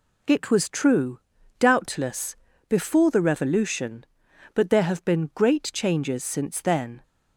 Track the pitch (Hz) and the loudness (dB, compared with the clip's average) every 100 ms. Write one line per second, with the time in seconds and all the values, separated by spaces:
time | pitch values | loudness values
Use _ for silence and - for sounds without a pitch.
0 | _ _ - 285 - 214 - - 285 214 | _ _ 0 0 2 0 0 0 2 2
1 | 127 123 _ _ _ _ 247 254 - - | 0 -8 _ _ _ _ 4 4 0 -6
2 | 131 - - - _ _ _ 208 - 311 | -6 -6 -12 -14 _ _ _ -2 2 4
3 | 330 214 165 151 131 185 214 - 123 117 | 4 4 2 0 0 0 -2 -6 -8 -10
4 | - _ _ _ - - 190 214 170 180 | -20 _ _ _ -8 -2 2 2 2 -2
5 | - 170 160 - 220 302 - - 196 160 | 0 0 -2 0 2 2 -4 -6 -2 -2
6 | 139 123 - - 143 - - 160 120 117 | -2 -6 -6 -6 -6 -4 -2 -2 -4 -16
7 | _ _ _ | _ _ _